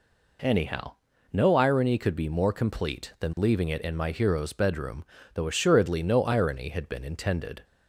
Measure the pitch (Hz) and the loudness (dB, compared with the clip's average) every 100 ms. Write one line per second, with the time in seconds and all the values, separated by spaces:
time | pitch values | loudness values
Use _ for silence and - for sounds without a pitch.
0 | _ _ _ _ 131 101 76 - - _ | _ _ _ _ 0 2 0 -6 -10 _
1 | _ _ _ 92 165 151 135 135 127 120 | _ _ _ 2 4 6 4 4 2 2
2 | 104 82 78 82 98 - 113 - 82 67 | 0 -2 -2 0 0 0 -2 -2 -4 -6
3 | - - 82 82 107 104 85 78 85 80 | -12 -8 -6 0 2 2 0 -2 -4 -4
4 | 80 80 110 80 76 - 98 80 67 64 | -4 0 0 0 -4 0 0 0 -8 -10
5 | - - - - 80 - 180 147 85 85 | -14 -20 -10 -6 -4 0 4 6 4 0
6 | 85 120 113 120 82 65 64 87 73 62 | 2 2 2 2 0 -2 -8 -8 -8 -10
7 | 67 85 - 87 - - _ _ | -8 -6 -2 -2 -4 -14 _ _